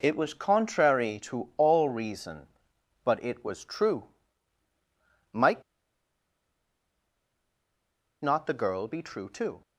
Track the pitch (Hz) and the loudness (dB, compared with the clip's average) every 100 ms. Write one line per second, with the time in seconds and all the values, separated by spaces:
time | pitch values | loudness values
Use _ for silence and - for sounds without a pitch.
0 | 143 156 151 - - 208 220 - 151 131 | 2 0 -4 -4 2 2 2 4 4 4
1 | 113 104 - 120 - - 151 165 151 117 | 0 -4 -8 -8 -8 2 4 4 2 -2
2 | 110 98 - 78 69 _ _ _ _ _ | -6 -8 -12 -14 -18 _ _ _ _ _
3 | - 107 - - 202 95 - - 214 139 | 0 0 -2 -6 -8 -8 -12 -2 -2 -2
4 | - _ _ _ _ _ _ _ _ _ | -8 _ _ _ _ _ _ _ _ _
5 | _ _ _ 107 135 226 _ _ _ _ | _ _ _ 2 2 2 _ _ _ _
6 | _ _ _ _ _ _ _ _ _ _ | _ _ _ _ _ _ _ _ _ _
7 | _ _ _ _ _ _ _ _ _ _ | _ _ _ _ _ _ _ _ _ _
8 | _ _ 147 151 156 127 104 95 110 160 | _ _ 0 0 -2 -2 -2 -2 -6 -8
9 | 160 - 98 - 220 - _ | -10 -10 -12 -6 -8 -8 _